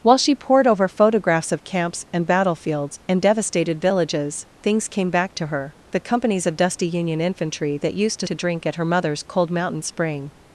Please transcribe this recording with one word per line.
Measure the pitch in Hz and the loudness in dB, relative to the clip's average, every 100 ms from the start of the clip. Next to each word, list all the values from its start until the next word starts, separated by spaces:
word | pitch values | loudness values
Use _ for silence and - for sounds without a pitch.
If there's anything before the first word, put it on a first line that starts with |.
While | 226 262 | 6 6
she | - | 4
pored | 277 - 262 | 0 4 4
over | 254 196 190 | 6 4 0
photographs | - 214 220 180 165 - | 4 4 4 2 0 0
of | 165 | -6
camps | - 185 170 - - | -4 -4 -2 -6 -6
and | 175 | -4
battlefields | 165 185 190 165 - 147 143 - - | 2 2 2 -2 -4 -4 -6 -8 -2
and | 185 | 2
devastated | 190 220 202 175 165 156 | 4 2 0 0 0 0
villages, | 185 190 160 160 147 - - - | 0 0 0 -2 -4 -8 -14 -6
things | 208 214 - | 0 0 -2
came | - 180 | -2 0
back | 175 185 | 0 -2
to | - 156 | -6 -6
her; | 151 139 - - | -4 -6 -14 -6
the | 190 | -6
companies | - 240 233 190 175 | -2 -2 0 0 -2
of | 156 | 0
dusty | 180 - 175 | 0 0 -2
Union | 175 170 160 | -2 -2 -2
infantry | 170 - 160 - 151 143 | -2 -2 -6 -4 -4 -2
that | 165 | -4
used | 175 214 - | 0 -2 -2
to | 180 | -6
to | 160 | -4
drink | 175 165 165 | -2 -2 -4
at | 160 | -2
her | 165 | 0
mother's | 175 165 147 | 0 0 -4
cold | - 190 170 | -4 -2 0
mountain | 170 175 156 | -2 -2 -6
spring. | - - 160 147 143 - - | -8 -4 -4 -4 -10 -16 -20